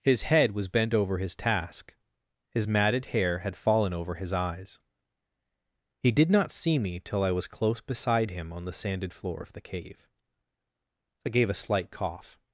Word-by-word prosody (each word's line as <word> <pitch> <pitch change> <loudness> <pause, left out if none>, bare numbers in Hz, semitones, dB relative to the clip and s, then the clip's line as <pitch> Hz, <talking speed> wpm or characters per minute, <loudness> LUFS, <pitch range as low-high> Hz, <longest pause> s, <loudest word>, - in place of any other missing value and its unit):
His 130 -3 +4
head 155 -8 +5
was 100 -1 -4
bent 115 +4 +1
over 100 -4 +2
his 95 -1 -4
task. 105 -8 -2 0.5
His 110 -3 -1
matted 105 +4 +3
hair 90 -1 +1
had 95 0 -5
fallen 110 -1 +2
over 85 0 -5
his 95 +1 -7
eyes. 90 +1 -4 1.2
He 125 - +4
did 155 - +5
not 205 -1 +5
see 165 -3 +1
me 90 -6 -3
till 100 +1 -2
I 95 - +2
was 90 0 -2
close 110 +1 -1
beside 115 -3 0
him 85 -2 -8
on 85 +1 -9
the 90 - -6
sanded 95 0 -4
floor - - -7
of - - -16
the - - -13
cave. - - -11 1.2
I - - 0
gave 120 -2 +3
a - - 0
slight - - -1
cough. - - -7
100 Hz, 180 wpm, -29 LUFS, 90-115 Hz, 1.2 s, head